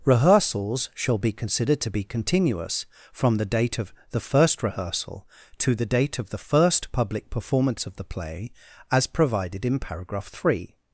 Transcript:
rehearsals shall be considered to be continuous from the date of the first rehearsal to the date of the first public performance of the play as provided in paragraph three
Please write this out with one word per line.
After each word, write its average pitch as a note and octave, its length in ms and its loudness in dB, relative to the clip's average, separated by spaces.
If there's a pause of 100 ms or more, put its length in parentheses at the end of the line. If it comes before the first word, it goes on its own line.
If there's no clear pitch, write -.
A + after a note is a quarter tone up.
rehearsals C3 920 4
shall A#2 240 0
be A2 120 2
considered A#2+ 500 0
to G#2+ 100 -4
be G#2 120 -2
continuous A#2 840 0 (260)
from A#2+ 220 4
the G#2+ 100 0
date A#2 320 0
of G#2+ 160 -6 (160)
the A#2 100 -2
first - 440 2
rehearsal - 640 -6 (320)
to B2+ 160 2
the A#2 100 -2
date B2+ 320 0
of G#2+ 140 -8
the G#2 80 -8
first - 560 2
public G#2+ 360 -2
performance C3 560 0
of F#2+ 120 -12
the G2 80 -10
play E2+ 480 -8 (380)
as B2+ 160 2
provided G2 580 0
in B2+ 120 2
paragraph F#2 500 -6
three - 500 -2 (160)